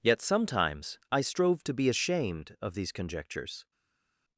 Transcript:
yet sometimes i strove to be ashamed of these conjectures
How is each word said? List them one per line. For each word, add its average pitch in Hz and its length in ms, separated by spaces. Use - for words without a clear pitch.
yet 113 160
sometimes 92 760
i 139 100
strove 180 440
to 147 100
be 131 120
ashamed 117 720
of 101 140
these 92 180
conjectures 82 720